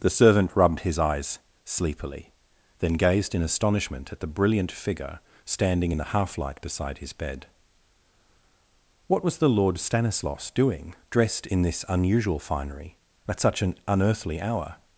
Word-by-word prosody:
The - - +4
servant 105 -6 +6
rubbed 85 -4 +5
his 90 -5 -2
eyes 70 -4 0 0.3
sleepily, 75 -4 -5 0.5
then 85 -1 0
gazed 90 +4 +2
in 85 - +1
astonishment 80 - 0
at - - -12
the - - -6
brilliant 100 +2 +1
figure - - -6 0.3
standing 90 -2 +1
in 85 - -1
the 75 +6 -6
half 100 -3 0
light 70 -1 -6
beside - - -6
his - - -10
bed. 65 -1 -9 1.6
What 190 0 +2
was 170 - 0
the 155 - +5
Lord 100 -6 +3
Stanislaus 105 -8 -1
doing, 90 - 0 0.2
dressed 115 -2 +2
in 95 -3 +1
this 85 -2 -1
unusual 95 -1 +2
finery, 75 +5 -7 0.3
at - - -4
such - - +3
an 90 -3 0
unearthly 100 -4 +1
hour! 115 +4 -4
90 Hz, 150 wpm, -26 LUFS, 80-105 Hz, 1.6 s, servant